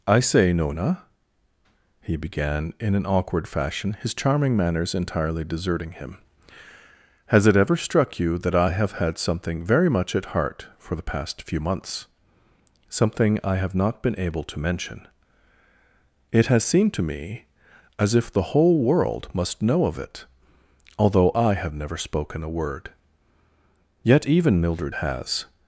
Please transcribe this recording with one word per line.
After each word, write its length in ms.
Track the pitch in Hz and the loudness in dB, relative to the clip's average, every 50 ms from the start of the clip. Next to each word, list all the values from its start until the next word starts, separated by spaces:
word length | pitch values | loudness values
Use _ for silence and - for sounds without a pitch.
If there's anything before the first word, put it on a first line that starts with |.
| _ | _
"I 120 | - 104 120 | 4 2 4
say, 320 | 127 - - 131 95 90 | 4 4 4 4 6 6
Nona," 520 | 87 82 80 71 73 80 92 139 185 - - _ _ _ _ _ _ _ _ _ _ _ _ _ _ _ _ _ _ _ | 4 2 0 0 -2 -2 -2 -2 -2 -4 -8 _ _ _ _ _ _ _ _ _ _ _ _ _ _ _ _ _ _ _
he 160 | _ - 82 | _ -6 -6
began 560 | 76 - - - - 73 73 73 76 80 82 - _ | -4 -6 -8 -6 -4 -4 -2 -2 -4 -4 -6 -8 _
in 160 | 113 104 98 | -2 0 0
an 100 | 101 - | 0 0
awkward 420 | 95 98 92 90 - - 85 - | 2 0 0 0 0 -4 -4 -4
fashion, 460 | - - 78 67 73 - - - 98 104 | -2 -4 -4 -4 -4 -6 -6 -6 -6 -6
his 220 | - - 117 - | -4 -6 -6 -6
charming 420 | - - 139 139 147 143 135 120 | -2 0 0 2 2 2 2 2
manners 380 | 104 87 87 82 82 85 - - | 2 0 0 0 -2 -2 -2 -2
entirely 480 | 95 90 - - 87 78 80 80 82 80 | -4 -4 -4 -4 -4 -2 -2 -2 -4 -4
deserting 480 | 85 85 82 92 92 85 80 78 80 | -6 -6 -4 -2 -2 -4 -4 -4 -10
him, 260 | - - 71 62 - - _ _ _ _ _ - - - - - - - - - - _ _ _ _ _ _ | -12 -14 -14 -14 -16 -18 _ _ _ _ _ -20 -20 -20 -20 -20 -20 -20 -20 -20 -20 _ _ _ _ _ _
"has 180 | - - 107 101 | 2 4 6 6
it 100 | 110 95 | 6 6
ever 220 | 101 98 - 170 | 6 4 4 2
struck 400 | 165 - - - 165 135 - - | -2 -2 0 2 2 2 2 -2
you 220 | - 87 82 82 90 | -4 -2 -2 -2 -2
that 160 | - 90 85 | -2 0 2
I 160 | 87 87 90 | 2 2 2
have 220 | 87 98 110 95 - | 2 0 -2 -2 -2
had 260 | - 92 82 82 - | -2 -2 -2 -2 -2
something 440 | - - 85 85 - 85 85 80 85 | -4 -4 -4 -4 -4 -6 -6 -6 0
very 260 | 90 113 151 180 175 | 0 2 2 4 2
much 260 | 127 92 90 - - | 2 0 0 0 -2
at 180 | 101 92 - - | -4 -4 -2 -2
heart 340 | 92 76 64 - - - - _ _ | -2 -2 -2 -6 -10 -20 -20 _ _
for 160 | - - 90 | -8 -8 -8
the 100 | 80 - | -6 -6
past 380 | - - 73 71 - - - - | -6 -6 -6 -8 -8 -12 -14 -10
few 160 | - 87 78 | -6 -6 -4
months, 480 | 76 87 95 - - - - - - _ _ _ _ _ _ _ _ _ _ _ _ _ _ _ _ _ | -2 -2 -4 -4 -6 -10 -12 -12 -12 _ _ _ _ _ _ _ _ _ _ _ _ _ _ _ _ _
something 500 | - - 120 110 - - 113 107 107 104 - | 0 0 0 0 2 2 2 2 2 0 0
I 140 | 98 95 | -2 0
have 180 | 92 95 90 92 | 0 -2 0 0
not 260 | 92 95 107 113 - | 0 0 0 -2 -2
been 180 | - 127 104 - | -4 -4 -2 -2
able 240 | 92 85 80 78 73 | -4 -4 -4 -4 -6
to 140 | - - - | -6 -8 -4
mention? 480 | 73 85 87 90 - - - - - - _ _ _ _ _ _ _ _ _ _ _ _ _ _ _ _ _ _ _ _ _ _ _ _ | -2 -2 -2 -4 -6 -10 -12 -16 -18 -20 _ _ _ _ _ _ _ _ _ _ _ _ _ _ _ _ _ _ _ _ _ _ _ _
It 160 | - 113 117 | 2 2 4
has 160 | - 127 113 - | 6 4 2 2
seemed 320 | - - 180 214 208 - | 2 2 2 2 2 0
to 80 | - 90 | -2 -4
me 420 | 78 73 71 73 90 120 - _ _ _ _ _ _ - - _ _ _ - | -4 -4 -6 -8 -10 -12 -12 _ _ _ _ _ _ -20 -20 _ _ _ -2
as 160 | 107 104 113 | 0 2 2
if 160 | 117 - - | 2 0 2
the 220 | _ 104 87 - - | _ -2 -2 2 2
whole 280 | 143 160 175 175 156 | 4 4 6 4 4
world 480 | 120 117 160 175 - 58 57 58 - - - | 2 2 2 2 2 0 -2 -6 -10 -6 -4
must 280 | 92 87 - - _ | -4 -4 -4 -4 _
know 240 | 107 110 135 180 143 | 0 0 2 2 2
of 140 | 87 78 65 | 0 -2 -4
it, 260 | - - - - - _ _ _ _ _ _ _ _ _ _ _ _ - - | -10 -12 -14 -20 -20 _ _ _ _ _ _ _ _ _ _ _ _ -18 -2
although 340 | - 107 101 98 95 90 90 - | 2 2 4 6 6 4 4 4
I 180 | 117 117 110 101 | 2 2 2 0
have 220 | 92 - 82 76 | 0 -2 -6 -6
never 220 | 76 76 73 - | -6 -8 -8 -8
spoken 440 | - - - - 78 76 - - 80 | -8 -8 -4 -4 -4 -4 -4 -8 -8
a 80 | 80 80 | -8 -6
word. 400 | 82 82 80 73 67 - _ - _ _ _ _ _ _ _ _ _ _ _ _ _ _ _ _ _ _ _ _ _ _ _ | -4 -4 -4 -4 -6 -8 _ -18 _ _ _ _ _ _ _ _ _ _ _ _ _ _ _ _ _ _ _ _ _ _ _
Yet 220 | 113 131 151 - | 4 4 4 4
even 360 | 139 156 175 170 151 101 85 | 2 2 4 4 4 4 4
Mildred 340 | 85 85 82 82 82 69 | 2 0 -2 -2 -6 -6
has 540 | - - - 73 65 62 - - - - - _ _ _ _ | -6 -6 -6 -6 -6 -6 -8 -8 -8 -8 -8 _ _ _ _